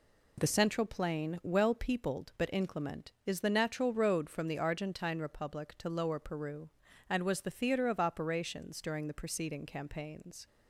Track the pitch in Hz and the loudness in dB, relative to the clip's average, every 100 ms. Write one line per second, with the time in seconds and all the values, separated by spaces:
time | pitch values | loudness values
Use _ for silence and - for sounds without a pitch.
0 | _ _ _ - 151 - 208 - 214 - | _ _ _ 0 2 6 4 4 -2 0
1 | 175 160 156 170 185 180 220 233 - 247 | 0 0 -2 -4 2 6 6 4 0 0
2 | 151 131 - - 170 190 185 156 147 156 | 0 -4 -8 -2 0 2 0 -2 -4 -6
3 | - _ - 185 214 214 226 - 254 220 | -12 _ -2 0 4 4 2 2 0 4
4 | 220 175 151 - 160 151 165 165 196 180 | 4 4 0 -4 -2 0 0 0 -2 -2
5 | 170 160 151 - 151 151 151 - 175 170 | -2 -2 -4 -6 -6 -6 -10 -8 -4 0
6 | 165 151 - 151 147 147 156 _ - - | 0 0 -4 -6 -6 -6 -12 _ -20 -20
7 | - 185 180 185 180 - 247 262 247 190 | -2 0 2 0 -2 0 2 4 2 2
8 | 170 - 160 165 160 - - 160 165 156 | 0 2 0 0 -2 -6 -10 -8 -4 -2
9 | 151 - 165 - 160 147 151 143 143 160 | -4 -6 -6 -4 -4 -4 -6 -8 -6 -6
10 | 151 156 175 - - _ | -8 -10 -14 -14 -18 _